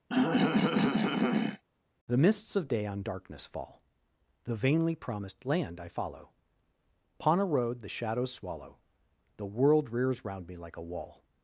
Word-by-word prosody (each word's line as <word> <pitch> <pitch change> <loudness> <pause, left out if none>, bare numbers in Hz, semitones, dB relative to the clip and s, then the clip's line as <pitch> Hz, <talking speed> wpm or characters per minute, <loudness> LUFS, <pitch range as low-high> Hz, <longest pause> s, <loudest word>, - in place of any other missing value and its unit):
The 120 +1 +2
mists 205 +8 +4
of 180 -8 0
day 110 -5 -1
on 100 0 -6
darkness - - -6
fall; - - -11 0.6
The 120 -1 -3
vainly 160 +8 +2
promised 105 -4 -7
land 135 - -2
I 85 - -12
follow - - -7 0.9
Upon 160 +5 +4
a 200 - +2
road 125 -7 0
the 100 - -11
shadows 120 +2 -1
swallow; - - -7 0.6
The 105 - -8
world 140 +7 +4
rears 125 +2 -1
round 95 -4 -8
me 90 - -12
like 85 -1 -14
a - - -8
wall. 85 +1 -10
120 Hz, 140 wpm, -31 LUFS, 100-150 Hz, 0.9 s, mists